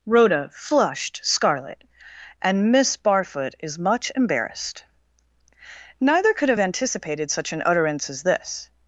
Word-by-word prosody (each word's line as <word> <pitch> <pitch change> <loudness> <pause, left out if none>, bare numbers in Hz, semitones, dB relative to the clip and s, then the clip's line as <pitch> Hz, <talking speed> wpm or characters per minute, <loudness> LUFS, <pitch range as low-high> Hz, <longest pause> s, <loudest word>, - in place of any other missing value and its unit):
Rhoda 225 -10 +4
flushed 305 - -1
scarlet, - - 0 0.6
and 195 +4 +2
Miss 265 +1 +4
Barfoot 190 - -1
is 155 0 -9
much 195 +8 -1
embarrassed. 255 -3 -2 1.2
Neither 340 +11 +4
could 290 -8 -1
have 245 -4 +3
anticipated 185 - -2
such 160 0 -2
an 160 - -5
utterance 155 -5 +1
as 135 -1 -9
this. 65 +1 -2
195 Hz, 120 wpm, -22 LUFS, 155-260 Hz, 1.2 s, Rhoda